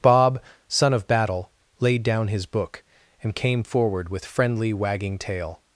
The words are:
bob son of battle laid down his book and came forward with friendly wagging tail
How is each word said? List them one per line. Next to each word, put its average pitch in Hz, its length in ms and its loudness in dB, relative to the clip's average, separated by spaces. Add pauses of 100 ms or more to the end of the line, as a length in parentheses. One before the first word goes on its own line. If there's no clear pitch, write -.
bob 127 400 6 (260)
son 139 260 2
of 113 140 -2
battle 101 440 -2 (280)
laid 123 240 0
down 110 240 0
his 101 180 -4
book - 380 -6 (400)
and 107 120 -4
came 123 280 0
forward 98 460 -2
with 95 160 -8
friendly 113 480 0
wagging 101 440 -4
tail 87 440 -8 (140)